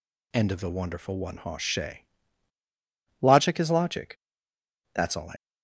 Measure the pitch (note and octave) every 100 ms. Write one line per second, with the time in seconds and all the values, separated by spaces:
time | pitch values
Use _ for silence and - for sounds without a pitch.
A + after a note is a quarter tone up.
0 | _ _ _ A#2 G#2 F#2 F#2 F2+ F2+ F2
1 | - F#2+ F2+ F2 F2 E2 - - D#2+ -
2 | _ _ _ _ _ _ _ _ _ _
3 | _ _ C3 C#3 F3 E3 D#3+ E3 F3 -
4 | - - _ _ _ _ _ _ _ -
5 | F2 E2 D#2+ - _ _